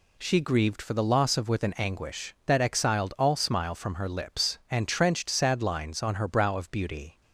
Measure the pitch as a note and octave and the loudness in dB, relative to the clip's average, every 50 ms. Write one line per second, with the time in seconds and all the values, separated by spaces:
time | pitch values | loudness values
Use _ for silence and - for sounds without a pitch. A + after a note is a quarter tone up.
0 | _ _ _ _ - - G3 F3+ C#3+ - C3 A#2+ G#2+ G#2+ G#2 - - - A2+ A2 | _ _ _ _ -2 0 0 0 2 4 4 4 4 4 0 -2 -8 -4 -2 0
1 | A2 G#2+ A#2 C3+ C#3 B2 - - A2 A2 A2+ A2 - G#2 - - G#2+ G2 F#2+ - | 2 4 4 4 4 4 2 0 2 0 0 0 0 -2 -2 -2 -2 -2 -2 -4
2 | E2 C#2+ - - - - _ _ _ - C#3 C3 B2+ A#2 - - - A#2+ A2 G#2 | -8 -8 -8 -10 -12 -12 _ _ _ 2 4 4 4 2 0 0 2 2 2 2
3 | G2 F#2+ - - C3+ C#3+ D3+ - - - A#2 F#2 E2+ E2+ E2+ - - A2 F2 E2 | 0 -2 0 2 2 2 2 2 0 0 0 0 0 -2 -6 -6 -6 -6 -4 -4
4 | G2 F#2 F2+ F2+ - - _ - - - - - _ _ B2+ A#2+ G#2+ - - - | -4 -4 -4 -6 -8 -6 _ -2 -2 -2 -2 -6 _ _ -2 -2 0 -2 2 2
5 | E3+ F3+ E3+ - - - - - C#3+ C3 C3 B2 A2+ G2 E2+ D#2+ D#2 D#2+ D#2+ - | 2 2 2 0 -4 -4 -2 0 2 2 2 2 0 -2 -2 -2 -6 -8 -8 -4
6 | - A2 G#2 F#2+ G#2+ F#2 - A#2 G#2 G2+ G2 F#2+ F2+ - - G#2 F#2 E2+ - D2+ | -4 -2 -2 -2 -4 0 2 2 2 2 0 -4 -6 -4 -4 -4 -4 -4 -6 -8
7 | C#2+ D#2 _ _ _ _ | -10 -14 _ _ _ _